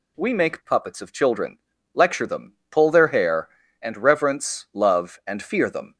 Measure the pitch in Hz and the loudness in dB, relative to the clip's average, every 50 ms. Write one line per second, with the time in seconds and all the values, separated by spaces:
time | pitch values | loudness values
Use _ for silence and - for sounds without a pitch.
0 | _ _ _ - 175 247 254 196 165 160 - - _ - 131 - - 92 - - | _ _ _ -6 -4 -4 0 0 -2 -2 -4 -8 _ -2 -2 -2 -2 -4 -14 -14
1 | 101 - - - 147 131 117 101 87 64 50 _ _ _ _ _ _ _ _ 135 | -16 -14 -2 0 0 0 2 0 -4 -8 -8 _ _ _ _ _ _ _ _ 0
2 | 170 180 - - 120 - 82 - - - _ _ _ _ - 156 156 160 156 170 | 0 0 0 -6 -6 -6 -6 -10 -10 -16 _ _ _ _ 2 2 2 4 6 4
3 | 160 147 139 117 92 82 82 80 80 _ _ _ _ _ _ _ - 113 107 104 | 4 4 2 0 2 2 0 -2 -4 _ _ _ _ _ _ _ -12 -10 -10 0
4 | 104 135 151 147 151 139 139 143 - - - - - _ _ 101 104 101 92 87 | 2 2 2 2 0 -2 -2 -4 -8 -10 -10 -10 -14 _ _ 2 2 4 4 2
5 | 87 90 - - _ - 101 101 - - - 196 127 101 - - 53 - _ | 0 -4 -14 -16 _ -10 -10 -10 -8 -4 -2 -2 -2 -2 -2 -8 -10 -10 _